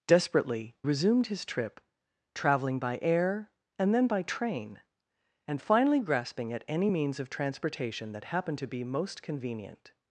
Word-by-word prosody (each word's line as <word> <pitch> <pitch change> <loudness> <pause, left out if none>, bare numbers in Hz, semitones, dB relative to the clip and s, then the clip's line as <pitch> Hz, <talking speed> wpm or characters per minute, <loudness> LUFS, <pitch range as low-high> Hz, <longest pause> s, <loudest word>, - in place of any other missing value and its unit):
Desperately, 120 -9 +4
resumed 190 - +4
his 200 -5 -5
trip, 115 -4 -4 0.5
traveling 135 -2 +2
by 125 -1 -2
air 185 +6 +1 0.3
and 195 +2 +3
then 250 +2 +5
by 205 -5 0
train, 175 - -4 0.7
and 145 -2 -4
finally 260 - +5
grasping 120 - -2
at 115 - -6
any 170 +7 +1
means 150 -8 0
of 135 -2 -6
transportation 135 -6 -4
that 105 0 -10
happened 170 -3 -2
to 135 - -5
be 125 -1 -6
most 140 +10 -4
convenient. 125 - -8
145 Hz, 150 wpm, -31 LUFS, 125-190 Hz, 0.7 s, then